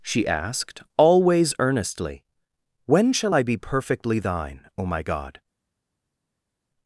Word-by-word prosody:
She - - -2
asked - - -4 0.2
always 170 -1 +6
earnestly, 95 - -2 0.6
'When 195 - +4
shall 210 -8 +1
I 135 -4 +4
be 120 -1 -2
perfectly 125 -4 -3
thine, 80 -8 -7
O 95 - -5
my 80 -3 -4
God? - - -8
130 Hz, 115 wpm, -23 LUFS, -, 0.6 s, always